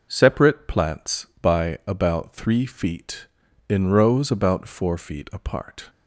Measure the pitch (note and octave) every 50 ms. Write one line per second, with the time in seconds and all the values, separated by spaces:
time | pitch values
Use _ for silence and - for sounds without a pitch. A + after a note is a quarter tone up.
0 | _ _ - - B2+ C3 C#3 - C#3+ D3+ C#3+ - _ - - G#2+ D#2+ D#2 D#2 -
1 | _ - - - - _ _ _ - F2+ E2+ E2+ E2 E2+ D#2+ - _ - G2 F#2+
2 | G2 F2 E2+ E2 - - _ - - A2 A2+ A#2+ C3 B2+ - - - F2 E2+ -
3 | _ - - - - _ _ _ _ _ _ _ _ - G#2 F#2+ F#2+ F#2 G2 G#2
4 | G#2+ A2+ B2 C3 C#3+ - A#2+ G2+ G2+ F#2 F#2 - - - - - F#2+ F2 E2+ E2+
5 | - - D2+ D2 C#2+ - - - _ - - D2+ - - _ - - - _ _
6 | _